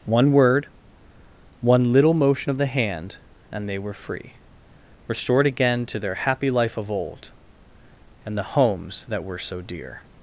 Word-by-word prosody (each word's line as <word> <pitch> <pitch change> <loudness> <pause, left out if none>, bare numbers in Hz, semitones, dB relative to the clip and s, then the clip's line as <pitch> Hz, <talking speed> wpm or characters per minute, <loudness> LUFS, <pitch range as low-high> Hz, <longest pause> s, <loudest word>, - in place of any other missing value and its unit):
One 120 +6 +4
word, 140 0 +5 0.9
one 125 0 +4
little 145 +5 +6
motion 140 -3 +2
of 135 - -1
the 140 - +1
hand, 105 - -3 0.3
and 105 -1 -7
they 100 0 -4
were 100 +1 -8
free, - - -11 0.7
restored 130 +3 +2
again 125 -3 +1
to 110 - -4
their 100 -2 -5
happy 130 +3 -1
life 120 -3 0
of 105 -1 -6
old 105 - -7 1.0
and 105 -1 -7
the 100 - -2
homes 115 - -1
that - - -4
were 90 -1 -9
so 90 - -6
dear. 90 -1 -12
120 Hz, 160 wpm, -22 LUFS, 100-135 Hz, 1.0 s, little